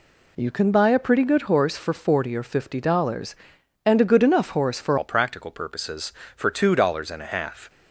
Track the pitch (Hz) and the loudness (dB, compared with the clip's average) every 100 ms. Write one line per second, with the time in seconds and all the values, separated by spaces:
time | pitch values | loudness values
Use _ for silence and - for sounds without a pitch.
0 | _ _ _ - 123 - 202 208 214 254 | _ _ _ -6 -6 0 2 4 4 2
1 | - 247 262 294 - 156 143 - - 165 | 2 2 4 0 2 2 2 -2 -6 -4
2 | - 147 127 117 120 139 - 127 151 175 | 0 0 0 -6 -4 -6 -6 -6 -2 0
3 | 143 117 - - - _ _ _ 214 226 | -2 -6 -10 -16 -20 _ _ _ 2 4
4 | 202 226 247 349 190 151 135 123 - 139 | 6 6 6 2 0 -2 -2 -4 -2 -2
5 | - 117 123 - 85 - 82 - - 78 | 0 -2 -2 -6 -14 -12 -12 -10 -10 -10
6 | - - - - - - 202 170 92 80 | -12 -16 -20 -4 -4 0 0 2 0 0
7 | 78 80 76 95 76 - - _ _ | -10 -12 -8 -8 -8 -14 -20 _ _